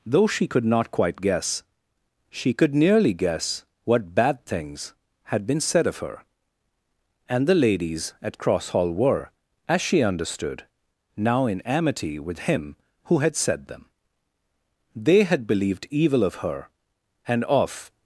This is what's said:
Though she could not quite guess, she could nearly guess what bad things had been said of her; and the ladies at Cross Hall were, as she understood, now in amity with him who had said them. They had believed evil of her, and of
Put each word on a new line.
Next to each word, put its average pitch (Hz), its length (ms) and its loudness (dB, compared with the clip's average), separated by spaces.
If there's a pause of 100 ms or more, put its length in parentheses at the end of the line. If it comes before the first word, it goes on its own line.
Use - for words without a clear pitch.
Though 165 220 4
she 202 200 -2
could 120 180 0
not 113 260 2
quite 87 300 0
guess, 92 420 -2 (680)
she - 240 -2
could 147 200 2
nearly 170 400 4
guess 85 520 -4 (180)
what 107 320 0
bad 131 300 2
things 73 480 -8 (320)
had 104 200 -4
been 143 160 -2
said 160 240 0
of 95 140 -4
her; - 240 -12 (1040)
and 127 160 0
the 175 80 4
ladies 87 640 0
at - 200 -10
Cross 98 300 0
Hall 90 240 0
were, 98 360 0 (400)
as 175 100 2
she 175 220 2
understood, 85 640 -4 (500)
now 117 300 0
in 98 160 -4
amity 131 560 -4
with 82 320 -8
him 73 280 -4 (280)
who 165 140 2
had 151 160 0
said 73 320 -2
them. - 220 -18 (1040)
They 156 260 4
had 165 240 0
believed 98 460 0
evil 143 320 2
of 87 120 -2
her, 71 340 -6 (580)
and 120 160 0
of - 480 0 (140)